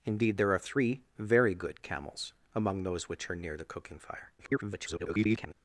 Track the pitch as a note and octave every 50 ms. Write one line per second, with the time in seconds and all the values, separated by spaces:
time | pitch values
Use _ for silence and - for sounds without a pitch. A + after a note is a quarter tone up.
0 | _ A#2+ G#2+ G#2+ A#2 A2 G#2 G2 G#2 G2+ F#2+ F#2 - - - C#3+ B2+ A#2 B2+ -
1 | _ _ _ - A2 G#2 A#2 A#2+ B2+ G#2+ F2+ F2 F2+ D#2 D2+ - - - - C#2+
2 | C#2+ - - - - - _ _ _ _ _ A2 G#2+ G2+ F#2 G2 F#2 F#2+ F2+ E2+
3 | - - E2+ - - - F2+ F2 E2+ E2 D2+ D#2 D#2+ - - - - - - D2+
4 | - - - - - - _ _ - - C#3 - G#2 G#2 G2 - - - - -
5 | - D#2+ - G#2 G#2+ G#2+ A2+ - - - - _